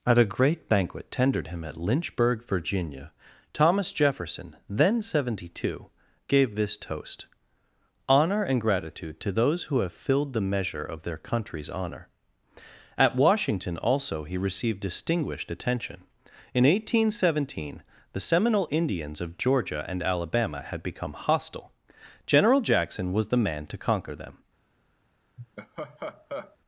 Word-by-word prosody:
At 120 Hz, -1 st, +4 dB
a 120 Hz, -, +8 dB
great 135 Hz, +10 st, +1 dB
banquet 100 Hz, -5 st, 0 dB
tendered 130 Hz, -5 st, +1 dB
him 85 Hz, 0 st, -8 dB
at 80 Hz, 0 st, -9 dB
Lynchburg, 120 Hz, -, 0 dB
Virginia, 85 Hz, -, -4 dB, 0.4 s
Thomas 170 Hz, +5 st, +3 dB
Jefferson, 140 Hz, -, -1 dB
then 190 Hz, -, +3 dB
seventy 130 Hz, -, -2 dB
two, 85 Hz, -, -6 dB, 0.4 s
gave 135 Hz, -6 st, +4 dB
this 105 Hz, -1 st, 0 dB
toast: -, -, -7 dB, 0.8 s
"Honor 160 Hz, +10 st, +5 dB
and 135 Hz, -11 st, +1 dB
gratitude 80 Hz, -7 st, -3 dB
to 100 Hz, -, -3 dB
those 135 Hz, -, +1 dB
who 140 Hz, -4 st, +1 dB
have 90 Hz, -2 st, -3 dB
filled 140 Hz, 0 st, -1 dB
the 105 Hz, -5 st, -1 dB
measure 95 Hz, -6 st, -2 dB
of 80 Hz, +1 st, -9 dB
their 85 Hz, -2 st, -6 dB
country's 85 Hz, -7 st, -5 dB
honor." 90 Hz, -2 st, -7 dB, 0.9 s
At -, -, +5 dB
Washington 85 Hz, -2 st, +2 dB
also 130 Hz, -, -1 dB
he 90 Hz, +5 st, -6 dB
received 100 Hz, +3 st, 0 dB
distinguished 145 Hz, -, -2 dB
attention. 125 Hz, -1 st, -4 dB, 0.5 s
In 125 Hz, 0 st, +6 dB
eighteen 220 Hz, -, +4 dB
seventeen, 150 Hz, -, -1 dB, 0.3 s
the 95 Hz, -, +3 dB
Seminole 195 Hz, +1 st, +3 dB
Indians 90 Hz, -, -2 dB
of 85 Hz, 0 st, -7 dB
Georgia 120 Hz, -, 0 dB
and 90 Hz, -1 st, -4 dB
Alabama 90 Hz, -, -1 dB
had -, -, -8 dB
become -, -, -7 dB
hostile. -, -, -2 dB, 0.5 s
General 235 Hz, -, +6 dB
Jackson 90 Hz, -, 0 dB
was 105 Hz, +2 st, 0 dB
the 120 Hz, 0 st, +2 dB
man 75 Hz, -4 st, -4 dB
to -, -, -6 dB
conquer -, -, -2 dB
them. -, -, -15 dB
110 Hz, 135 wpm, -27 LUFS, 90-145 Hz, 0.9 s, a